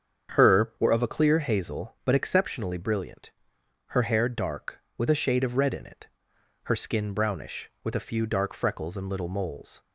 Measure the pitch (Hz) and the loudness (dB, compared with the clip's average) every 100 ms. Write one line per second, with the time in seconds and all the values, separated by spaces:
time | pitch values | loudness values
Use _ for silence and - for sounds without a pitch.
0 | _ _ - - 123 95 113 _ 117 117 | _ _ -4 4 6 6 2 _ 2 2
1 | 120 - 151 160 143 104 82 73 87 _ | 0 2 2 2 0 -2 -2 -8 -8 _
2 | - 135 - 185 - - 98 90 107 104 | 0 0 2 0 0 -6 -4 -4 -2 -2
3 | 73 - - _ _ _ _ _ _ 127 | -4 -14 -20 _ _ _ _ _ _ 0
4 | 117 110 123 117 90 73 - - _ - | 2 2 0 -2 -4 -4 -10 -18 _ -4
5 | 120 151 - 127 123 123 139 80 - - | 0 2 2 0 0 0 0 -2 -10 -18
6 | - _ _ _ _ _ - 113 - 110 | -20 _ _ _ _ _ -2 -2 0 -2
7 | 104 101 107 90 57 - - _ 117 110 | -2 -2 -2 -2 -8 -12 -14 _ 2 2
8 | - 113 113 101 98 - 113 - 85 98 | -2 -2 2 2 0 0 -2 0 -6 -4
9 | 95 95 87 98 90 71 - - _ | -4 -2 -2 -2 -4 -6 -12 -16 _